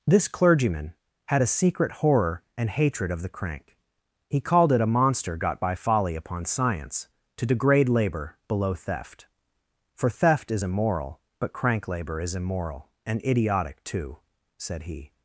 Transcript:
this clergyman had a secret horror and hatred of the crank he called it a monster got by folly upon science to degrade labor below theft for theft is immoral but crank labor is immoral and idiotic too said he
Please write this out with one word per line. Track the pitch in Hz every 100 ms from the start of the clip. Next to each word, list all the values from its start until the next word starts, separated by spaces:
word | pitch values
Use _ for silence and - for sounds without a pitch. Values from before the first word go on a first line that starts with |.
| -
this | 196 -
clergyman | - 180 160 120 78 76 - _ _
had | - 139
a | 120
secret | - 180 - 151
horror | - 156 135 85 82 _ -
and | 113
hatred | 135 151 - 90
of | 87
the | 92
crank | - 90 76 _ _ _ _ _ _ _
he | 139
called | - 175 170
it | 123
a | 110
monster | 117 135 127 - 82
got | 90 -
by | 92
folly | 90 - 110 92 80
upon | - 87 87
science | - 127 87 71 - - _ _ -
to | 117
degrade | 120 135 139 127
labor | 117 104 82 71 _ _
below | 104 98 92
theft | - 73 - - - _ _ _ _ _ _ -
for | 127
theft | - 170 151 -
is | 110
immoral | 95 95 110 87 71 80 _ _
but | 120
crank | - 127 110 98
labor | 87 82 80
is | 87 92
immoral | 90 92 85 69 - _ -
and | 110
idiotic | - 123 107 98 78 -
too | - 98 69 67 _ _ _ _
said | - 82
he | 80 73 69 _